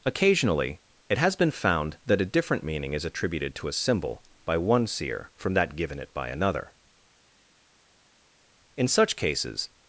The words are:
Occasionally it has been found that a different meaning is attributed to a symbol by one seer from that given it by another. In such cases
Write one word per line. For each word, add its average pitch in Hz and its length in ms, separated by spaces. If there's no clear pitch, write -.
Occasionally 104 760
it 107 100
has 185 160
been 165 160
found 80 540
that 101 160
a 95 40
different 151 380
meaning 73 300
is 73 120
attributed 80 520
to - 100
a 73 60
symbol 76 500
by 82 120
one 113 300
seer 60 480
from 95 200
that 87 200
given 73 240
it 65 140
by 65 160
another. 78 440
In 123 100
such - 280
cases 67 540